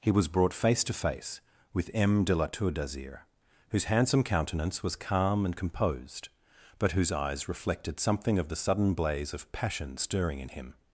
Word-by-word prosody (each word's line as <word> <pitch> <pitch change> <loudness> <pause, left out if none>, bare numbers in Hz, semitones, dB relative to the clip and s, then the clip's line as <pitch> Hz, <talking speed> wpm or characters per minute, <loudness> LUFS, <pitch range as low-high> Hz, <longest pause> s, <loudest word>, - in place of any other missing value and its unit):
He 110 - +4
was 105 -4 +4
brought 90 +2 +3
face 115 +1 +4
to - - -2
face - - -4 0.3
with - - -2
M. 105 -2 +4
de 95 - +4
La 80 -2 +1
Tour 95 +4 -2
d'Azyr, 70 -2 -7 0.5
whose - - +1
handsome 125 +5 +4
countenance 85 -2 -1
was - - -2
calm 95 +2 +1
and 90 -2 -2
composed, 85 -7 -3 0.5
but - - +2
whose 90 -3 +2
eyes 70 -1 -2
reflected - - -4
something 105 -1 +2
of 80 -4 -3
the 80 - -6
sudden 95 +5 +2
blaze 75 -3 -2
of - - -10
passion 65 -2 -4
stirring 85 -8 -1
in 65 - -10
him. 65 +1 -13
90 Hz, 180 wpm, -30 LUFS, 75-100 Hz, 0.5 s, He